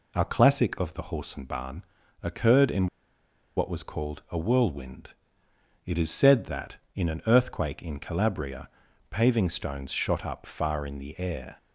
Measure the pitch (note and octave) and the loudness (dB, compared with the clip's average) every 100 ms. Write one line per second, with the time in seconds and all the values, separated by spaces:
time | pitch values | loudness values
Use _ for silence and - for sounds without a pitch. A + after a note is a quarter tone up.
0 | _ F2 E2+ - B2+ - A2+ - E2+ - | _ -2 0 6 6 6 0 0 -4 -4
1 | - D#2 - - C2 C2 C2 D2+ - _ | -4 -4 -4 -8 -8 -8 -6 -10 -14 _
2 | _ _ F2 - A#2 C3 C3+ E2+ F#2 _ | _ _ -8 0 4 6 4 2 0 _
3 | _ _ _ _ _ - - E2+ - - | _ _ _ _ _ -4 -2 -4 -6 -6
4 | D2+ D2+ _ E2+ E2 B2+ A2 C#2 C2 B1+ | -6 -8 _ -4 2 4 2 0 -10 -12
5 | - - _ _ _ _ _ _ - E2+ | -18 -20 _ _ _ _ _ _ -4 0
6 | E2 - C#3 C3 E2+ C#2 - - _ - | 0 4 6 6 2 -8 -8 -18 _ -4
7 | E2+ D#2+ - B2 - - D2+ - - C#2+ | -2 -2 4 4 4 -4 -4 -4 -8 -8
8 | - E2+ A2 F2+ C#2 C2 C2+ _ _ _ | -4 0 0 -2 -6 -8 -12 _ _ _
9 | _ G#2+ A#2+ A#2 F#2 - D2 C#2 C2+ - | _ 2 2 4 0 0 -4 -6 -6 -4
10 | - E2+ D#2+ C2+ - - D#2 D2+ C#2+ C#2 | -2 -2 -2 -8 -12 -4 -2 -2 -4 -8
11 | C#2 - F2+ D2 - - _ | -10 -6 -4 -4 -8 -18 _